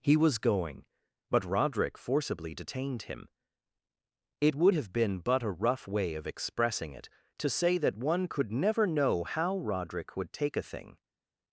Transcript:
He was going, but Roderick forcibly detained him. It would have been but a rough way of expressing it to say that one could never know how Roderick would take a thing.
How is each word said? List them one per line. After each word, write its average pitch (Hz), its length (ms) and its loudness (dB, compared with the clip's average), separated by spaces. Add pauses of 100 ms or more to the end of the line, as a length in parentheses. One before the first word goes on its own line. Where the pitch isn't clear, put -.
He 147 160 6
was 151 220 4
going, 90 480 0 (420)
but 113 140 2
Roderick 98 540 0
forcibly 98 580 -2
detained 131 480 -6
him. 57 240 -10 (1120)
It 147 160 4
would 175 220 4
have 127 180 -2
been 101 280 2
but 120 260 0
a 92 160 -4
rough 123 260 2
way 98 280 0
of 78 120 -6
expressing 85 680 -2
it 62 160 -14 (300)
to 147 100 -2
say 175 300 0
that 127 180 0
one 165 300 0
could 120 240 -2
never 202 360 2
know 135 360 2
how 175 340 -2
Roderick 92 600 -4
would 92 160 -4
take 147 240 -2
a 95 60 0
thing. 50 360 -12 (540)